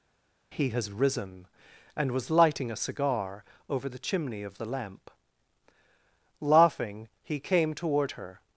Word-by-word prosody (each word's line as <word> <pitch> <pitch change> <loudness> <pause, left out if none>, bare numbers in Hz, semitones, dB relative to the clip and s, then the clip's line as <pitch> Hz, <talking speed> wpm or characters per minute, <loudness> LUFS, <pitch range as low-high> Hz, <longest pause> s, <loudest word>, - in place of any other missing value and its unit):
He 140 -3 +1
has 115 -3 -3
risen, 100 -6 -2 0.5
and 140 -4 0
was 130 0 -3
lighting 155 -7 +5
a 110 - -6
cigar 110 -10 -2 0.3
over 140 0 -2
the 130 0 -12
chimney 135 - -3
of 100 -1 -11
the 115 - -6
lamp. 115 -6 -7 1.3
Laughing, 145 -9 +4
he 150 -2 -4
came 160 0 +2
toward 145 -3 0
her. 90 0 -12
130 Hz, 135 wpm, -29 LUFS, 105-150 Hz, 1.3 s, lighting